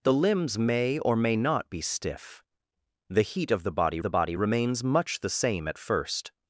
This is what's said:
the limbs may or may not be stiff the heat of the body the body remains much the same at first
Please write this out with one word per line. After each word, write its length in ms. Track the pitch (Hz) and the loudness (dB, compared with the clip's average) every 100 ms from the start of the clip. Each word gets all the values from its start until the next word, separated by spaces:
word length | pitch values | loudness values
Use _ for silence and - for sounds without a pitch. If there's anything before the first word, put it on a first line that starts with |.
the 100 | 131 | 4
limbs 440 | 135 185 196 160 104 | 4 4 2 0 0
may 400 | 113 120 123 143 | 2 2 0 0
or 180 | - | 2
may 200 | 113 117 | 2 2
not 340 | 113 131 139 - | 2 2 0 -4
be 100 | 87 | -8
stiff 640 | - - 85 69 - - _ _ _ _ _ _ _ | -6 -4 -6 -6 -14 -20 _ _ _ _ _ _ _
the 140 | 95 | 2
heat 300 | 107 190 160 | 2 -2 0
of 100 | 104 | 0
the 100 | 90 | 0
body 300 | 85 82 82 | 0 0 0
the 100 | 90 | 0
body 280 | 90 82 85 | 0 0 0
remains 480 | 104 117 120 123 | 0 2 0 -2
much 360 | 127 151 170 - | 0 0 0 -4
the 100 | 95 | -4
same 360 | - 127 92 78 | 0 0 0 -4
at 120 | - | -8
first 540 | - 95 - - - _ | -2 -2 0 -8 -10 _